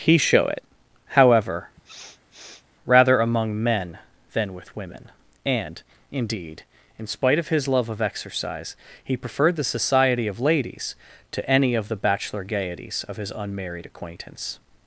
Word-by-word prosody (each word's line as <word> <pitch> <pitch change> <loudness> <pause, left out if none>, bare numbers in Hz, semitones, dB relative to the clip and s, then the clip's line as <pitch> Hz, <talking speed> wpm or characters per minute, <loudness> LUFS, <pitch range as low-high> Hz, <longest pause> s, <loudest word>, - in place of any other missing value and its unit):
He 165 0 +7
show 150 - +5
it, - - -5 0.5
however, 120 -5 +5 1.2
rather 125 0 +7
among 110 -2 0
men 105 -8 -1 0.3
than 105 -4 -2
with 90 - -16
women, - - -12 0.3
and, - - -2 0.3
indeed, 105 - -5 0.4
in 110 -1 -10
spite 130 +7 +2
of 170 - -3
his 150 -4 +1
love 125 -3 +1
of 110 - -7
exercise, - - -4 0.3
he 130 -1 -2
preferred 145 +8 +1
the 150 - -1
society 125 0 +2
of 105 +3 -7
ladies 145 0 0 0.4
to - - -5
any 135 -2 +4
of 110 -2 -2
the 110 - -3
bachelor 100 0 -1
gaieties 95 -4 -4
of - - -9
his 105 -1 -6
unmarried 95 -5 -7
acquaintance. 85 0 -10
115 Hz, 140 wpm, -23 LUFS, 100-130 Hz, 1.2 s, He